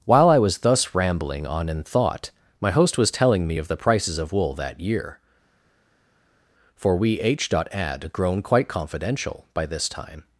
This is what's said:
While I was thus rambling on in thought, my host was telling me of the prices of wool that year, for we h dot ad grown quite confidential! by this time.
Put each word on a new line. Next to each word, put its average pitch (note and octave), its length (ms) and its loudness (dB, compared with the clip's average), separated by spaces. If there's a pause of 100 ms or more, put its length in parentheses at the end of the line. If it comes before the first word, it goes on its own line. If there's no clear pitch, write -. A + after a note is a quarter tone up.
While D3 240 8
I D3+ 100 6
was G2+ 200 2
thus - 360 0
rambling D#2+ 500 -2
on D#2+ 240 -4
in D#2+ 140 -6
thought, - 480 -2 (280)
my G2+ 120 0
host E3 260 2
was A2+ 140 2
telling G#2+ 340 2
me D#2+ 140 -2
of D#2 100 -6
the D#2+ 100 -2
prices G2 400 0
of D#2+ 140 -6
wool F2+ 240 0
that C#2 240 -8
year, G2 400 -4 (1600)
for F#2 200 2
we A2 240 0
h B2+ 280 -2
dot D#2+ 240 0
ad D#2 400 -6
grown F#2 300 0
quite B2+ 260 2
confidential! F2 840 -6
by D#2+ 120 -2
this D#2 220 -6
time. - 380 -14 (140)